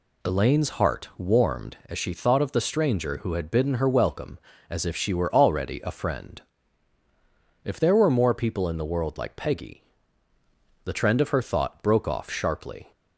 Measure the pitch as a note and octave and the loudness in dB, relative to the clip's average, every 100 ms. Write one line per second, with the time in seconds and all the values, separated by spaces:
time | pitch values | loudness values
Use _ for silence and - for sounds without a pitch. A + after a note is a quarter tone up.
0 | _ _ - F#2+ A2 D3 D3 - F#2+ A#1 | _ _ -2 2 4 4 0 2 2 2
1 | - - F2+ A#2 F#2 B1 G#1+ - - F2 | -12 -8 2 4 4 -2 -8 -14 -12 -8
2 | - E2 B2 C3+ C#3+ A#2+ - D#3 D#3 G2 | -6 -2 0 2 2 -2 -2 -2 0 0
3 | D2+ C#2+ F#2+ E2 D#2 A#2+ C3+ B2 C3 B2+ | -2 -6 -4 -4 0 0 0 0 2 4
4 | F#2+ - - - - - _ E2+ F2 - | 2 0 -12 -14 -20 -20 _ -4 -4 -4
5 | - F2 F2 B2+ C3 D2+ B1+ C2+ - - | -4 -2 2 4 4 2 -4 -8 -8 -6
6 | E2+ C2 G1+ - _ _ _ _ _ _ | -6 -6 -10 -18 _ _ _ _ _ _
7 | _ _ _ _ _ _ G2+ F#2+ D#3+ G#3 | _ _ _ _ _ _ -10 0 4 6
8 | G3 B2 B2 A#2 A2+ G2+ F2+ E2 D#2 E2+ | 6 6 4 2 -2 0 -2 -2 -2 -2
9 | D#2 - A1+ - D#3 G2+ - - _ _ | -2 -4 -10 -6 -4 -4 -6 -18 _ _
10 | _ _ _ _ _ _ _ _ - E2+ | _ _ _ _ _ _ _ _ -8 0
11 | G#2 B2 D3 C3+ - E2+ C2+ _ G#2 G#2+ | 2 2 2 0 0 -2 -2 _ 2 2
12 | - A#1 - - F2 D#2 - - - _ | 2 -6 -6 -4 -2 -4 -8 -14 -16 _
13 | _ | _